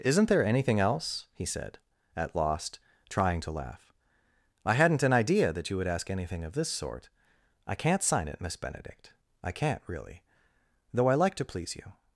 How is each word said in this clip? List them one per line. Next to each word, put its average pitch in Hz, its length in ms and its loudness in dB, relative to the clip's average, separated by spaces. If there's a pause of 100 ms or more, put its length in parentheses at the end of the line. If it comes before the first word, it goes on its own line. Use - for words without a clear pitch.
"Isn't 185 260 4
there 180 140 6
anything 113 360 4
else?" 113 540 0
he - 120 -8
said, - 320 -8 (380)
at 82 200 -4
lost, 78 440 -2 (300)
trying 90 320 0
to 80 100 -8
laugh." 69 420 -10 (720)
I 104 80 2
hadn't 156 300 4
an 127 100 4
idea 123 400 4
that 80 160 -6
you 98 80 -2
would 92 100 0
ask 85 220 -2
anything 90 340 -4
of 82 100 -8
this 156 160 -2
sort. 60 400 -8 (560)
I 101 100 -4
can't 180 280 0
sign 90 240 0
it, - 140 -8
Miss 85 140 -6
Benedict; - 580 -12 (300)
I 90 80 -4
can't 143 360 -4
really, 80 360 -10 (680)
though 123 140 2
I 131 80 4
like 185 200 2
to - 100 -6
please - 300 -10
you." - 180 -16 (220)